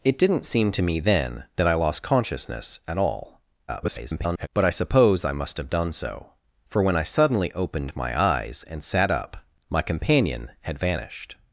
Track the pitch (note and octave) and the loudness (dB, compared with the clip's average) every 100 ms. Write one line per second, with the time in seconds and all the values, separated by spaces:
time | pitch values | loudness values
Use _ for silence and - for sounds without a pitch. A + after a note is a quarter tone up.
0 | C3 C#3 F#3+ F3 - A#2 G#2+ G2 F2+ D#2+ | 0 2 2 4 2 2 2 2 0 0
1 | F2 F#2 B1+ A#1 - - E2+ E2 D#2+ - | 2 2 0 -8 -8 0 2 4 0 -2
2 | - C3 A2+ C2 - A#1 - - - E2+ | 0 0 0 -2 -2 -2 -2 -4 -4 -2
3 | F2+ G#1 - _ _ _ - G#1 - - | -2 -2 -12 _ _ _ -10 -6 -4 -4
4 | A#1 D#2+ E2+ E2+ - - F#2 - F2 C3+ | -6 -4 -2 -4 -4 0 2 0 2 6
5 | A#2 F#2 D2+ C#2 C#2+ - C2 E2+ E2+ - | 6 4 0 -2 -4 -6 -4 -2 0 -2
6 | - - - _ _ _ _ G#2+ G2 E2+ | -4 -10 -16 _ _ _ _ 0 2 2
7 | D#2 - D3+ A2+ F2 F2 F2+ D2 C2+ C2 | 2 4 4 2 0 -2 -4 -4 -6 -6
8 | B1 A#1+ F#2+ C2+ A1 A#1 - D#2 - F#2+ | -4 0 2 2 -2 -6 -6 -4 0 2
9 | F#2+ D2+ - - _ _ _ E2 - D#2+ | 2 0 -4 -16 _ _ _ -2 0 -2
10 | - D3+ F#2 A#1 A1+ - - D2 F2+ E2 | 2 2 2 -2 -10 -12 -10 -2 -2 -2
11 | A1 - - - _ | -6 -14 -18 -20 _